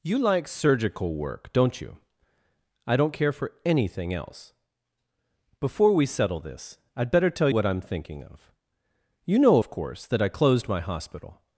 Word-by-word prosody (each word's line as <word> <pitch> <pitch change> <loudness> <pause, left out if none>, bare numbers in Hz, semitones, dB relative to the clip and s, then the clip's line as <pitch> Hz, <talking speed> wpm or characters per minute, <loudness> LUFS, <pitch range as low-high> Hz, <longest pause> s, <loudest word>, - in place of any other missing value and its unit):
"You 190 +9 -1
like 195 - +1
surgical 110 - 0
work, 75 -2 -9
don't 125 -1 +2
you?" - - -14 0.9
"I 120 - +2
don't 150 +2 +2
care 145 -1 +1
for 140 0 -8
anything 95 - 0
else." 90 - -11 1.1
"Before 210 +10 +3
we 160 -8 +4
settle 100 -9 -2
this, - - -14 0.2
I'd 120 0 -3
better 175 +1 +5
tell 155 -3 +1
what 110 -5 +1
I'm 95 -2 -1
thinking 80 -6 -9
of. - - -25 0.7
You 200 +8 +2
know, 275 -4 +8
of - - +1
course, - - -9
that - - -1
I - - +2
closed 135 -4 +2
my 100 -5 -2
hospital. 85 - -10
130 Hz, 165 wpm, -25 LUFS, -, 1.1 s, know